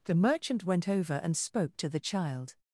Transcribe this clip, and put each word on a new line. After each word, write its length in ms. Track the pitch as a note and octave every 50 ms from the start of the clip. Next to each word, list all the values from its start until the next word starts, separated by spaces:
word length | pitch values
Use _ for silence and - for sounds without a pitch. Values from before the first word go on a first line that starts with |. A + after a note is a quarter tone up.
| _
The 100 | - F3
merchant 480 | E3+ F#3+ B3 D4+ E4 - - C4 G#3+ F#3
went 260 | F3 F#3 F3 E3+ G3
over 320 | G3 G3 F3+ D#3+ C#3+ -
and 140 | - E3 E3
spoke 400 | - - - - A#3 E3+ C#3 _
to 140 | - - D3+
the 100 | D3+ D3+
child. 560 | - - - F#3+ F3 D3 C3 B2+ B2+ C3 - _ _ _